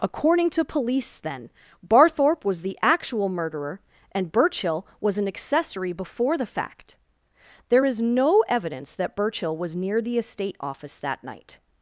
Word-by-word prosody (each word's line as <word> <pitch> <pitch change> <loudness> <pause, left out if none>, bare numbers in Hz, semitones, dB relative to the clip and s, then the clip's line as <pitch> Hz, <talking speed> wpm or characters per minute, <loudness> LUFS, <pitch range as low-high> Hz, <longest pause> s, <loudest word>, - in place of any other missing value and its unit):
According 345 +2 +2
to 325 0 +1
police, 265 -3 -1
then, 130 -7 -9 0.3
Barthorpe 300 - +6
was 185 -4 0
the 190 +1 -6
actual 250 - +2
murderer, 160 -1 -5 0.3
and 185 -4 -3
Burchill 195 - +1
was 205 -1 0
an 200 -1 0
accessory 195 - -1
before 235 - -2
the - - -2
fact. - - -8 0.7
There 255 +2 +5
is 260 -4 +1
no 260 - +4
evidence 160 - -3
that 185 - -4
Burchill 205 -6 -2
was 175 -1 -5
near 195 +5 -1
the 240 +1 -3
estate 200 -4 -3
office 140 +1 -7
that - - -5
night. - - -14
205 Hz, 150 wpm, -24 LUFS, 175-270 Hz, 0.7 s, Barthorpe